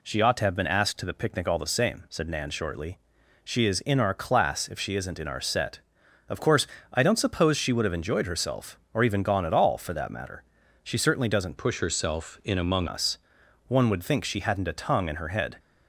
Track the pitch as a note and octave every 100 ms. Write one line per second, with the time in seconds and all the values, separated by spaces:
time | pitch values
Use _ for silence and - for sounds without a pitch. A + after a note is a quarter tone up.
0 | - G#2+ A2+ B2 G2+ F#2 E2+ F#2+ G#2 -
1 | F#2 - A2 - F2+ E2+ D#2 - A#2 B1
2 | - - E2 D#2 D2 - D#2+ C2+ D#2 -
3 | _ _ _ _ - B2 A2 F2+ - C3+
4 | G2+ F#2+ - B2 D#2 C#2+ - - - G2
5 | F#2 D#2 D2+ B1+ - - D#2 - _ _
6 | _ _ _ A2+ D#3+ D3 - - - -
7 | C#3+ A3+ B3+ - D#3+ D3 - A#2 G#2+ E2+
8 | E2+ F3 F#2 E2+ - G#1 - - _ -
9 | A#2+ G2+ G2 G2 F2+ C3+ G3 - - D#2+
10 | C2 A#1 B1+ - _ _ _ _ - A2+
11 | D#3 D#3 A#2 G#2 F2+ C2+ B2 - F2 -
12 | E2 D#2+ - - - F#2 F2 F#2 E2+ -
13 | - - _ _ _ _ _ C3 A#2+ F#2+
14 | - C#3 - G2+ A2 G2+ F2 D#2+ - C3
15 | E2+ D2+ D#2+ G2+ D#2 - _ _